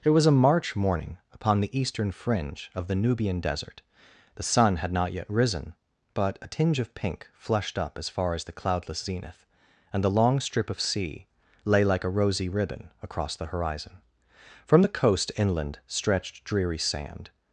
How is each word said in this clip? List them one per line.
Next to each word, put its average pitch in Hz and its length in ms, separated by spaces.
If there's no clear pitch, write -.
It 151 60
was 156 160
a 156 60
March 143 440
morning 82 440
upon 104 300
the 104 180
eastern 113 300
fringe 90 640
of 90 140
the 95 80
Nubian 104 440
desert. 76 440
The - 80
sun 107 360
had 87 140
not 90 220
yet 92 160
risen, 104 460
but 98 260
a - 60
tinge 156 320
of 113 160
pink - 380
flushed - 440
up 85 220
as - 100
far 90 240
as 82 120
the - 60
cloudless 92 520
zenith, 90 420
and 98 100
the 98 60
long 113 300
strip - 320
of - 100
sea - 460
lay 104 180
like 95 200
a 92 60
rosy 98 400
ribbon 95 400
across - 320
the 80 120
horizon. 80 500
From 160 160
the 190 80
coast - 500
inland 85 480
stretched - 600
dreary 87 340
sand 80 520